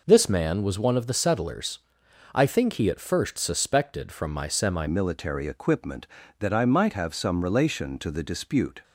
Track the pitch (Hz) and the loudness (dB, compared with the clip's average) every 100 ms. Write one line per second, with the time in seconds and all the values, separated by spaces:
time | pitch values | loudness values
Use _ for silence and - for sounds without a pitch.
0 | - 226 - 92 80 95 101 95 123 123 | 8 6 6 2 2 0 -2 0 0 0
1 | 120 123 170 160 69 - - - _ _ | -2 -2 0 0 -4 -6 -10 -10 _ _
2 | _ - - - 139 - 247 - 101 - | _ -20 -6 2 2 4 0 2 0 0
3 | - 180 107 - - 85 - 135 - 71 | -2 0 0 -4 -4 -4 0 0 0 -8
4 | - - 80 71 73 - 104 87 78 90 | -10 -6 -6 -4 -4 -2 0 0 0 0
5 | 92 80 80 71 73 - - 160 - 69 | 0 -2 -6 -4 -6 -4 -2 0 -2 -10
6 | - - - _ 98 107 123 147 214 98 | -14 -20 -20 _ -2 2 4 4 2 -2
7 | 82 - 104 87 90 113 156 - 71 67 | -4 -2 0 0 2 2 0 -2 -6 -6
8 | 87 76 78 85 - 135 71 - _ | -6 -4 -6 -8 -2 0 0 -6 _